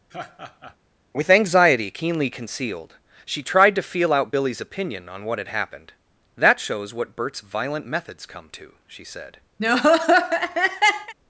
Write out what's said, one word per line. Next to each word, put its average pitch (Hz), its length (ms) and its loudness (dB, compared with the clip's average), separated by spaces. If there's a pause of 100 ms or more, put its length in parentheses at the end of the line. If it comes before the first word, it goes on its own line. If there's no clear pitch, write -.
(1160)
With 151 140 -2
anxiety 175 600 6
keenly 160 400 -2
concealed, 104 680 -10 (260)
she 147 200 -8
tried 190 320 6
to 185 80 -2
feel 170 280 0
out 139 220 0
Billy's 139 300 -2
opinion 104 480 -8
on 98 160 -12
what 113 140 -2
had 98 100 -10
happened. 107 420 -6 (460)
"That 196 200 4
shows 104 360 -6
what 113 240 -6
Bert's 123 240 -6
violent 120 440 -4
methods 123 400 -8
come 82 260 -18
to," - 240 -18 (120)
she - 160 -18
said. - 380 -16 (1900)